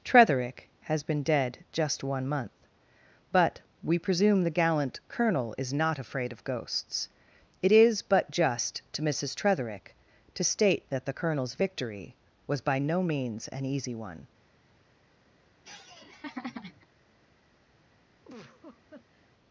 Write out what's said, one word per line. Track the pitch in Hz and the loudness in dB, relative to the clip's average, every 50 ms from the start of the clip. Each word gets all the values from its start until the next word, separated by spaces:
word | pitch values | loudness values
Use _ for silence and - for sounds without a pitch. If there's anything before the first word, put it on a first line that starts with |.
| _ | _
Tretherick | - - 247 233 185 147 127 123 123 - - - _ _ _ | 8 8 8 8 8 6 0 0 -4 -8 -14 -20 _ _ _
has | - - 156 156 - | -4 -2 -2 -2 0
been | - 151 147 135 | -2 -2 0 2
dead | 165 156 143 131 123 120 - - _ | 2 2 2 2 0 -4 -10 -20 _
just | - 165 156 143 - - - | -2 -2 0 0 -2 -4 -4
one | 135 135 131 131 | -4 -2 -2 -2
month; | 135 151 143 120 - _ _ _ _ _ _ _ _ _ _ _ _ _ _ _ _ | -2 -2 -4 -4 -6 _ _ _ _ _ _ _ _ _ _ _ _ _ _ _ _
but | - 185 175 - - - _ _ _ _ - | 2 4 4 4 0 -6 _ _ _ _ -2
we | 151 170 170 | 0 0 0
presume | - - 180 165 202 214 208 190 180 | 2 -2 0 2 4 4 4 4 2
the | 165 | 2
gallant | 160 175 165 165 160 151 143 127 - - _ | 2 2 2 2 2 2 0 -2 -4 -10 _
colonel | _ - - 240 226 185 139 120 113 - - | _ -2 0 0 2 2 0 -2 -2 -4 -6
is | 135 123 135 | -4 -2 0
not | 143 160 160 156 - | 0 0 0 -2 -4
afraid | 127 - - 135 123 120 | -8 -8 -4 -4 -4 -4
of | 113 - _ | -6 -8 _
ghosts." | - 131 117 - - - - - _ - - - - _ _ _ _ _ - _ _ _ _ | -4 -4 -4 -6 -6 -6 -6 -6 _ -8 -8 -8 -8 _ _ _ _ _ -20 _ _ _ _
It | - 185 | 2 6
is | 208 220 226 233 220 202 | 8 8 8 6 4 -2
but | - _ 196 185 - - | 0 _ 2 2 2 0
just | 143 - 165 135 120 117 - - - - _ _ - | 0 0 0 0 0 -2 -6 -8 -8 -10 _ _ -8
to | - 151 | -4 -2
Missus | 156 139 - 151 135 - | -2 -2 -2 -6 -8 -8
Tretherick | - - 202 196 147 123 113 104 95 _ - _ _ _ _ _ _ _ - _ | -2 0 0 0 0 -2 -6 -8 -12 _ -20 _ _ _ _ _ _ _ -18 _
to | - 180 | -4 -4
state | - - - 214 202 165 - _ _ | -4 0 2 4 4 4 2 _ _
that | 139 127 _ | -6 -4 _
the | 143 131 | -6 -6
colonel's | - - 165 156 143 127 123 - | -2 -2 -2 0 0 -2 -4 -2
victory | - 190 185 _ - 131 113 104 101 90 - - _ _ _ _ _ _ | -2 -2 -2 _ -6 -6 -6 -6 -10 -12 -14 -18 _ _ _ _ _ _
was | - 143 131 | -6 -6 -2
by | _ 151 135 135 | _ 0 0 0
no | 143 147 165 185 185 | 0 0 0 0 0
means | 170 151 139 127 123 107 110 - - | 0 0 -2 -2 -4 -6 -8 -10 -10
an | - 135 135 | -8 -6 -4
easy | 131 139 139 - 123 120 | -4 -4 -4 -4 -6 -8
one. | 110 110 95 85 - - - _ _ _ _ _ _ _ _ _ _ _ _ _ _ _ _ _ _ _ _ _ _ _ _ _ _ _ - - - - - - - - - - - - 285 - 254 - 247 - 240 196 175 - - _ _ _ _ _ _ _ _ _ _ _ _ _ _ _ _ _ _ _ _ _ _ _ _ _ _ _ _ _ - 254 220 165 127 - _ 330 311 226 _ _ _ 311 269 _ _ _ _ _ _ _ _ _ _ | -8 -10 -12 -14 -16 -18 -20 _ _ _ _ _ _ _ _ _ _ _ _ _ _ _ _ _ _ _ _ _ _ _ _ _ _ _ -20 -20 -20 -20 -20 -20 -20 -20 -20 -20 -16 -16 -12 -12 -10 -12 -10 -12 -12 -16 -16 -20 -20 _ _ _ _ _ _ _ _ _ _ _ _ _ _ _ _ _ _ _ _ _ _ _ _ _ _ _ _ _ -20 -20 -18 -20 -20 -20 _ -20 -20 -20 _ _ _ -20 -20 _ _ _ _ _ _ _ _ _ _